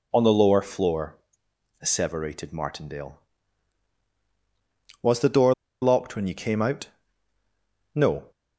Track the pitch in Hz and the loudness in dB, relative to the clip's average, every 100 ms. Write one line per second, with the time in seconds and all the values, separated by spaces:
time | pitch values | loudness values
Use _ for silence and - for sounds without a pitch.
0 | _ 120 113 107 104 98 - - 92 80 | _ 2 4 6 6 4 0 -2 -2 -2
1 | 76 _ _ _ _ _ _ _ - - | -6 _ _ _ _ _ _ _ -6 -2
2 | 82 80 78 76 76 80 73 - 76 71 | -4 -4 -8 -10 -12 -8 -8 -8 -12 -12
3 | 69 69 _ _ _ _ _ _ _ _ | -12 -16 _ _ _ _ _ _ _ _
4 | _ _ _ _ _ _ _ _ _ - | _ _ _ _ _ _ _ _ _ -2
5 | 120 120 135 139 127 131 _ _ 127 127 | 0 2 2 4 2 2 _ _ 2 2
6 | - 113 95 87 113 107 110 147 - _ | 0 -6 -6 -6 -6 -2 -2 -4 -12 _
7 | _ _ _ _ _ _ _ _ _ 151 | _ _ _ _ _ _ _ _ _ 0
8 | 127 71 - _ _ | 0 0 -10 _ _